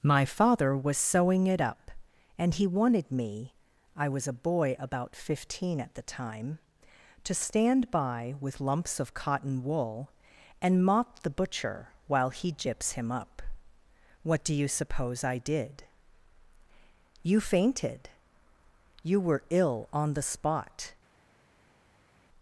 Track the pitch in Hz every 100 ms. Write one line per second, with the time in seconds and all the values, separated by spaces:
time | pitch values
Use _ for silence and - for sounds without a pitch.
0 | 147 143 139 - 226 247 139 139 143 139
1 | - 180 180 185 185 185 127 - - -
2 | - _ _ - 170 156 196 185 240 220
3 | 147 131 113 104 127 _ _ _ _ -
4 | 147 135 135 123 165 175 143 127 131 127
5 | 123 - - 147 - - 180 156 - -
6 | - - 120 110 120 156 _ _ - -
7 | - - - 185 - 214 226 262 233 165
8 | 131 120 120 139 135 - 135 151 175 -
9 | 135 - - 143 139 131 127 156 113 110
10 | 139 _ _ - - - 180 185 185 208
11 | 247 - 170 139 190 - 110 101 - -
12 | - 139 127 - 180 151 131 110 - -
13 | 117 123 - - - - - - _ _
14 | _ _ 160 160 - 147 143 - - -
15 | 123 123 135 127 131 151 120 - - _
16 | _ - _ - - - - - - _
17 | _ _ 165 208 - 180 220 262 139 -
18 | - _ _ _ _ _ _ _ _ -
19 | 160 196 180 139 - 175 170 117 - 147
20 | 151 147 - - 151 156 - - - -
21 | _ _ _ _ _ _ _ _ _ _
22 | _ _ _ -